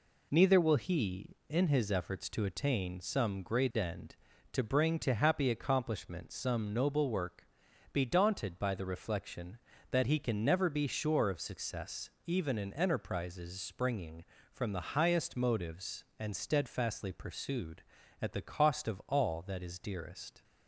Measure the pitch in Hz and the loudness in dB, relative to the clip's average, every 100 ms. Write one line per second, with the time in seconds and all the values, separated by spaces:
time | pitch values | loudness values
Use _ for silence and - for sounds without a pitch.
0 | _ _ _ 151 185 185 160 147 - 175 | _ _ _ 4 8 6 6 4 4 2
1 | 101 92 - - _ 160 180 139 101 95 | 2 -2 -10 -18 _ 0 4 4 4 2
2 | - 92 - - 101 - 143 113 90 90 | 2 -6 -4 -2 -2 0 0 0 -2 -4
3 | - 139 113 98 90 120 131 110 87 87 | -4 0 0 -2 -2 0 2 0 -2 -4
4 | 87 - - - _ - 110 139 160 165 | -10 -16 -20 -20 _ -4 2 2 2 2
5 | - 110 151 - 190 117 - 135 123 104 | 0 2 2 2 0 0 0 0 0 -6
6 | - 87 87 - 127 120 104 107 143 143 | -4 -8 -8 -4 0 0 0 0 0 2
7 | 139 107 90 - _ _ _ - - 139 | 0 0 -2 -6 _ _ _ -20 -4 -2
8 | 131 175 208 208 95 87 101 95 92 90 | 2 4 4 2 -4 -2 -2 0 -2 -4
9 | - 104 - - 87 110 _ - - 127 | -2 -4 -4 -10 -10 -12 _ -20 -2 0
10 | 123 147 - 104 113 180 180 147 143 - | 2 0 0 0 2 2 2 0 -2 0
11 | 151 156 104 87 - 95 - 82 82 - | 0 2 2 0 -6 -8 -8 -8 -8 -10
12 | - _ - 180 151 113 98 127 185 139 | -14 _ -2 -2 0 -2 -2 -2 0 0
13 | - 90 87 90 87 92 - - 127 110 | -2 -4 -4 -6 -8 -8 -12 -2 -2 0
14 | 80 82 - - - - 113 98 - 143 | -6 -10 -16 -20 -20 -4 -2 -2 -2 2
15 | 175 175 - 123 123 110 85 82 - - | 2 2 -2 0 2 2 -2 -6 -10 -12
16 | _ _ 107 101 - 147 135 - 117 - | _ _ -6 -4 0 0 0 -2 -2 -2
17 | 98 - - - - 139 80 80 - - | -6 -6 -10 -8 -4 -4 -4 -10 -18 -20
18 | - - 107 101 - - 151 - - 95 | -20 -6 -4 -4 -8 4 4 4 -4 -6
19 | - 143 107 82 92 92 90 87 104 92 | -2 0 2 -2 -4 -6 -6 -8 -6 -6
20 | 82 87 - - _ _ | -6 -12 -16 -18 _ _